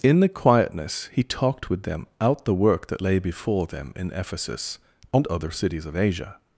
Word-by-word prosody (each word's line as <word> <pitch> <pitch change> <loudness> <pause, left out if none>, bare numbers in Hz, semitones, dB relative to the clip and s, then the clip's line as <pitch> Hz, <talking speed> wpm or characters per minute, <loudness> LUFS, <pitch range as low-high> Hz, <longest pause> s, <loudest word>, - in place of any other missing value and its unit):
In 140 +7 +8
the 195 0 +7
quietness 120 -10 +3
he - - +3
talked 130 +1 -1
with 90 +2 -2
them - - -6
out 140 0 +2
the 105 - +3
work 105 +4 +3
that - - -5
lay 95 0 +3
before 90 +1 -2
them - - -10
in 90 -1 -5
Ephesus - - -5 0.3
and 135 +3 +4
other 80 -1 -4
cities 85 -2 -3
of 80 +2 -9
Asia. 95 -2 -1
100 Hz, 190 wpm, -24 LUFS, 90-130 Hz, 0.3 s, In